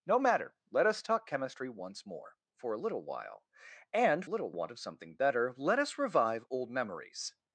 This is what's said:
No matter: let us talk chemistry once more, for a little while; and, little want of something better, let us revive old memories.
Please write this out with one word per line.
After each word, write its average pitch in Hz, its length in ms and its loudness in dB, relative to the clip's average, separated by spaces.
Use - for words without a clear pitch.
No 202 140 4
matter: 240 380 2
let 151 160 6
us 214 160 0
talk 220 240 0
chemistry 131 420 -4
once 98 380 -10
more, 85 260 -10
for 117 180 -4
a 107 40 -2
little 135 280 -2
while; 57 400 -8
and, 190 340 4
little 160 280 -4
want 85 220 -4
of 113 60 -14
something 82 360 -12
better, 127 420 2
let 170 220 2
us 285 200 -4
revive 117 520 2
old 127 180 -4
memories. 113 680 -6